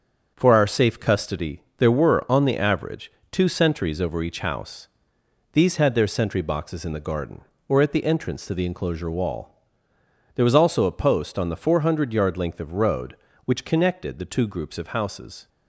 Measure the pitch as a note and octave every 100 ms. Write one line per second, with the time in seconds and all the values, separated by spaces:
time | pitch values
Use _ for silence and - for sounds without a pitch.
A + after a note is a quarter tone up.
0 | _ _ _ _ C3 A2 G#2 - A#2+ -
1 | - G#2 - F#2 D#2+ C#2+ _ _ A#2+ B2
2 | E3 F#2+ - C3+ C#3 - G#2 F#2 - G2+
3 | - _ _ - F#3 - D#3+ D3 E2+ D#2
4 | F2 E2 E2+ - F2+ B1 - - - _
5 | _ _ _ _ _ D3+ F3+ - D3 A#2
6 | G#2 - G#2+ F#2+ D#2+ D2+ - F2 F2 D2+
7 | D2+ D2+ B1 G1+ _ _ _ C#3 C#3+ D#3
8 | - D#3+ - C#2+ - F2+ F2+ F2 F2+ E2
9 | E2+ E2 F2 A#1 - _ _ _ _ _
10 | _ _ _ - A#2+ C3+ E3 - F#2+ -
11 | C#3+ G2 D2 - F2 E2+ - E3+ D#3 D#3
12 | C3+ A2 F#2+ F2 F2 - D2+ F2+ G#2+ C2+
13 | B1+ - _ _ - B2+ - E3 F3+ F3+
14 | D2 C2 F2 - A2 F#2 D2+ - E2 A#2
15 | G#2 - - - - _